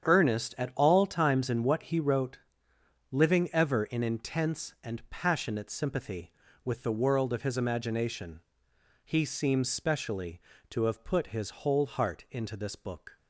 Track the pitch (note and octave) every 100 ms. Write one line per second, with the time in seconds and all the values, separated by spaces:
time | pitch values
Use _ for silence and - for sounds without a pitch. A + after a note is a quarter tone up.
0 | - F#3 D3 A2+ - - B2+ - D3 F#3
1 | G3 - D3+ C3 B2+ A#2 A#2+ D#3+ - E3
2 | C#3+ C3+ B2+ - _ _ _ _ _ _
3 | _ C3 D#3 F3 F3 D#3+ D#3+ B2 G#2+ A#2+
4 | A#2 A2+ - E3 D#3+ D#3+ - _ - A#2
5 | - - F3+ D#3+ - G#2 G#2 - C#3+ C#3
6 | - F2+ E2+ _ _ _ B2+ A#2 B2 A2
7 | C3+ C#3 C3 A#2 C#3 B2 A#2+ A#2 A#2+ A2+
8 | A#2 - F2 D#2+ _ _ _ _ _ _
9 | _ D#3+ D3 - C#3+ C3+ B2 - E3 D3+
10 | - G2 F2+ E2+ _ - _ - A2+ A2
11 | - F3+ - A2+ G2+ - C#3+ C#3 C#3 -
12 | A2 - - B2+ A2 G#2 G#2 - G2+ F2
13 | - -